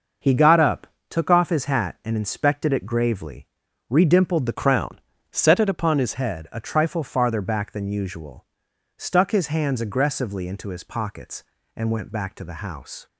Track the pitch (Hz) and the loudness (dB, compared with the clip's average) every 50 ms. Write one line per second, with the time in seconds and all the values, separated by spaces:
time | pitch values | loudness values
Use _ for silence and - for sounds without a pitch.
0 | _ _ _ _ _ 139 127 120 151 156 170 165 156 123 87 - - _ _ _ | _ _ _ _ _ 2 4 6 6 6 6 6 4 2 2 -2 -8 _ _ _
1 | _ _ - 170 151 - 180 175 175 - 175 147 - - 143 120 101 85 - _ | _ _ -4 -4 2 4 4 4 4 2 -2 -2 -2 0 0 0 0 -2 -6 _
2 | _ 110 113 110 104 - - - - 143 147 _ - 151 135 117 - 107 117 117 | _ -2 -2 -2 -2 -4 -4 0 0 0 0 _ 0 0 0 0 -2 -2 -2 0
3 | 120 120 113 95 92 73 62 65 - _ _ _ _ _ _ _ _ _ 120 151 | 2 0 0 -2 -6 -10 -12 -14 -18 _ _ _ _ _ _ _ _ _ 2 4
4 | 185 151 165 185 190 - 180 160 127 117 - - - 135 135 107 71 - - - | 6 6 6 4 4 2 0 0 0 -2 -4 0 2 2 2 2 0 -4 -10 -18
5 | _ _ _ _ _ _ - - - 156 180 - 220 190 185 - 175 165 156 143 | _ _ _ _ _ _ -8 0 4 4 4 4 2 -2 -2 -2 0 0 2 2
6 | 127 117 - 120 131 113 90 80 80 - - 113 - - - 156 160 156 - 175 | 0 -2 -2 -4 -4 -4 -4 -6 -10 -10 -10 -10 -10 -2 0 0 0 0 -2 -6
7 | 139 - - 131 123 120 113 107 95 101 110 107 101 - _ 101 101 101 104 104 | -6 -2 0 0 0 2 0 -2 -2 -2 -2 -2 -4 -4 _ -6 -4 -4 -2 -2
8 | 98 92 - 85 78 73 64 62 _ _ _ _ _ _ _ _ _ _ _ _ | -4 -4 -6 -10 -12 -12 -14 -16 _ _ _ _ _ _ _ _ _ _ _ _
9 | - - - 180 190 - - 202 156 143 151 160 156 143 135 113 117 104 98 127 | -10 0 2 2 2 2 0 -2 -2 0 -2 -2 0 0 -2 -2 -4 -2 0 0
10 | 139 147 - - 131 101 101 95 90 90 95 - - 101 92 87 - _ - 117 | 0 0 -2 -4 -6 -4 -4 -6 -6 -6 -8 -8 -8 -8 -8 -8 -12 _ -6 -6
11 | 110 101 _ - 65 _ - - _ _ _ _ _ _ _ - 113 113 113 110 | -6 -6 _ -12 -16 _ -16 -18 _ _ _ _ _ _ _ -4 -2 -2 -2 -4
12 | - - 101 107 98 95 _ - 95 80 85 80 101 95 80 71 64 - - - | -4 -6 -6 -6 -6 -6 _ -10 -12 -10 -10 -8 -8 -8 -10 -10 -12 -16 -18 -18
13 | - _ _ | -18 _ _